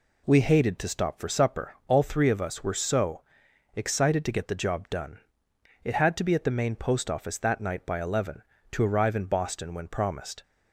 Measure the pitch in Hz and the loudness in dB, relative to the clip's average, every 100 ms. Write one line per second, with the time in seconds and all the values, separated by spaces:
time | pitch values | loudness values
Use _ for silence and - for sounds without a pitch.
0 | _ _ - 139 127 156 117 90 95 - | _ _ 4 4 6 4 4 0 -8 -2
1 | 85 - 87 - 135 - - - - 131 | -4 -4 -6 2 2 0 -10 -14 2 2
2 | 143 147 143 101 85 - 98 95 - 135 | 4 2 2 2 -2 -4 -4 -4 0 0
3 | 92 78 _ _ _ _ _ - - - | 0 -4 _ _ _ _ _ -8 -4 2
4 | 139 156 151 110 - 98 98 87 - 90 | 2 2 0 -4 -4 -2 -2 -2 -4 -8
5 | 71 - _ _ _ _ _ _ - 120 | -8 -14 _ _ _ _ _ _ -6 2
6 | 156 170 180 165 - 123 117 113 - 127 | 0 2 0 0 0 0 -2 -2 0 0
7 | - 78 87 - 113 113 101 90 - 87 | 0 -6 -6 -2 -2 -2 -4 -6 -4 -4
8 | 87 107 95 69 _ _ _ - 110 104 | 0 -2 -2 -10 _ _ _ 0 2 4
9 | 110 107 92 95 90 - 85 85 80 - | 2 0 0 -2 -2 -8 -8 -8 -8 -2
10 | 101 73 - - _ _ _ | -2 -2 -10 -16 _ _ _